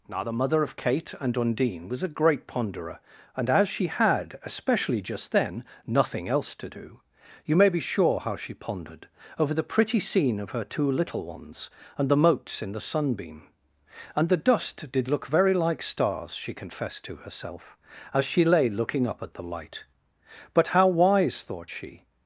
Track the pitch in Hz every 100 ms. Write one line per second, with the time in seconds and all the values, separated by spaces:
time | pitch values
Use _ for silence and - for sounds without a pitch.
0 | - 95 110 117 135 156 147 - 127 143
1 | - - 131 120 120 113 127 85 90 127
2 | 175 147 160 147 - 127 107 92 82 85
3 | _ - - - 120 147 202 - 175 -
4 | 214 120 85 - - - - 240 - 113
5 | - 104 - 208 110 92 - - - 120
6 | 113 110 90 139 - - - 98 78 -
7 | _ _ - - - 170 196 170 - -
8 | 170 113 113 101 - 104 - 98 82 80
9 | - _ - - 143 156 156 - 220 220
10 | - 170 139 104 98 123 104 - 143 135
11 | 170 107 85 80 76 131 - - - -
12 | 135 143 165 156 - - 101 104 - 156
13 | 143 104 82 78 - _ _ _ _ -
14 | - - 165 180 - 214 - - 147 135
15 | 123 139 - 151 190 185 165 165 - -
16 | 113 85 87 - - - 92 - 107 -
17 | - 87 - - 87 85 - - _ -
18 | - 139 135 - 165 170 123 101 117 143
19 | 120 - 90 - 87 85 78 - - _
20 | _ _ _ - - - 165 180 190 170
21 | 180 202 156 - - 90 85 - 69 -
22 | _ _